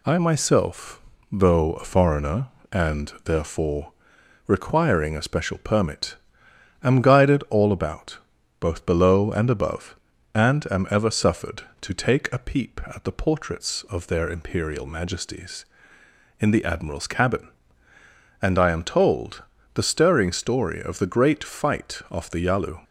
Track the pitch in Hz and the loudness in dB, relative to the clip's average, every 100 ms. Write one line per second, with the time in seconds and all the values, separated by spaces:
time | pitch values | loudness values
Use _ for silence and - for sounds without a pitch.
0 | - 175 170 156 - 127 90 - - - | 0 2 2 0 4 2 2 -6 -16 -18
1 | - - _ 101 92 85 80 - - 95 | -20 -20 _ 4 6 6 2 -2 0 4
2 | 87 73 73 95 135 _ - 98 82 73 | 4 2 0 -2 -4 _ -6 -2 0 -2
3 | 73 - - 80 73 - 78 73 71 _ | -6 -10 -2 -2 -2 -4 -2 -4 -8 _
4 | _ _ _ _ - 98 - 156 165 87 | _ _ _ _ 0 0 2 0 2 2
5 | 76 76 - 87 - - - 107 85 - | 0 -4 -4 -4 -4 -10 0 0 0 -4
6 | - - _ _ _ _ _ _ 131 131 | -12 -14 _ _ _ _ _ _ 2 4
7 | 127 139 139 143 - 107 104 92 80 78 | 8 8 6 4 2 2 4 2 -2 -6
8 | - - _ _ _ _ 85 80 - 87 | -16 -20 _ _ _ _ -4 -2 0 4
9 | 90 95 104 98 120 107 - - - - | 6 4 2 0 0 0 -2 -4 -12 -20
10 | _ _ _ 107 117 147 - 92 95 104 | _ _ _ 2 2 2 -2 -2 0 0
11 | 110 - 98 85 - - - _ - 92 | 0 2 0 0 -8 -14 -18 _ -10 -4
12 | - 139 - 131 - 143 110 - - - | 0 0 0 -8 -6 -6 -6 -10 -14 -8
13 | - - - 156 - 123 - - - 92 | -10 -4 -4 -4 -6 -8 -8 -10 -8 -10
14 | - 85 82 82 - 92 78 73 67 80 | -4 -4 -4 -6 -6 -4 -4 -6 -10 -8
15 | 90 90 - - 90 - - _ _ - | -8 -8 -10 -14 -14 -18 -18 _ _ -20
16 | _ _ _ _ 107 107 - 82 80 71 | _ _ _ _ 2 2 0 -6 -6 -8
17 | - - 123 - - _ _ _ _ _ | -8 -2 0 -2 -8 _ _ _ _ _
18 | - _ _ _ 95 90 90 82 90 - | -20 _ _ _ 0 4 2 2 -2 2
19 | 190 71 58 - - _ _ - - - | 2 0 -6 -16 -20 _ _ -4 -4 2
20 | 165 156 90 - - 127 90 80 - - | 4 4 2 -2 -4 -2 -2 -4 -8 -4
21 | 95 117 139 151 - - 147 113 - - | -2 2 2 2 -6 -6 -4 -4 -8 -16
22 | - 90 - 85 90 98 73 78 _ | -8 -10 -6 -4 0 0 -2 -10 _